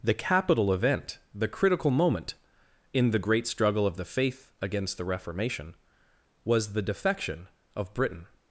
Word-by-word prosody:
The 110 -1 +4
capital 185 - +3
event, 95 - 0
the 105 +2 -2
critical 180 - +2
moment, 170 +6 +2 0.6
in 125 -3 +3
the 110 - +3
great 110 +4 +2
struggle 105 -2 +2
of 100 - -1
the 90 - -6
Faith 130 +7 -2
against 95 -1 -3
the 90 - -6
Reformation, 90 - -4 0.7
was 110 -2 +1
the 105 - 0
defection 105 - -2 0.3
of 105 -1 -6
Britain. 85 -4 -2
105 Hz, 150 wpm, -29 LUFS, 95-125 Hz, 0.7 s, The